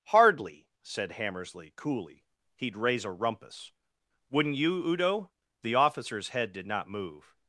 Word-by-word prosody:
"Hardly," 210 Hz, -, +6 dB
said -, -, -5 dB
Hammersley 90 Hz, -6 st, -7 dB
coolly. -, -, -6 dB, 0.3 s
"He'd 125 Hz, -5 st, -5 dB
raise 120 Hz, +2 st, +1 dB
a -, -, -5 dB
rumpus. 110 Hz, +4 st, -5 dB, 0.6 s
Wouldn't 150 Hz, 0 st, +2 dB
you, 170 Hz, +5 st, +1 dB
Udo?" 180 Hz, +4 st, +1 dB, 0.3 s
The 115 Hz, +1 st, -1 dB
officer's 130 Hz, -7 st, +2 dB
head 120 Hz, -6 st, -2 dB
did 95 Hz, 0 st, -10 dB
not 105 Hz, -2 st, -3 dB
move. 95 Hz, -8 st, -10 dB
115 Hz, 135 wpm, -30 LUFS, 95-155 Hz, 0.6 s, Hardly